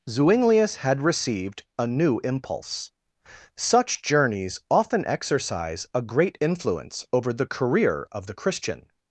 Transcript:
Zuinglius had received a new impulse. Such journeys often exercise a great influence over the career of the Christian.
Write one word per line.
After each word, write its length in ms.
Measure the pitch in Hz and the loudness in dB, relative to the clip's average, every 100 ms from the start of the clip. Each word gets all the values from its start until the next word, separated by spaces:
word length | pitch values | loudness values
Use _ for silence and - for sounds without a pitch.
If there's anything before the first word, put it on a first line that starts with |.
| - | -6
Zuinglius 680 | 113 147 233 240 220 214 - | 2 4 6 6 4 4 0
had 240 | 131 135 | 0 2
received 600 | 151 160 - 101 95 - _ - | 2 0 -2 -2 -4 -10 _ -4
a 100 | 120 | -2
new 320 | 127 165 110 | 2 2 2
impulse. 720 | 127 131 - - - - - _ _ _ - - - | -2 -4 -6 -10 -8 -12 -12 _ _ _ -20 -20 -20
Such 460 | - - 233 247 - | -8 2 2 2 -4
journeys 580 | - 147 131 101 92 - _ | 2 4 4 0 -4 -8 _
often 360 | 180 226 220 | 2 2 0
exercise 840 | - 143 - 139 - 92 82 85 - | 0 -4 -2 -2 -2 -4 -4 -6 -4
a 80 | 127 | -4
great 360 | 113 120 185 - | 0 0 0 0
influence 640 | 151 175 123 82 62 - - | -2 0 -2 -2 -6 -14 -2
over 180 | 127 123 | 0 0
the 140 | 117 | -2
career 640 | 131 - 123 175 165 76 - | -4 -2 0 2 2 0 -6
of 140 | 104 | -10
the 80 | 98 | -10
Christian. 580 | 104 196 175 - 69 - _ _ | -4 -4 -4 -6 -8 -12 _ _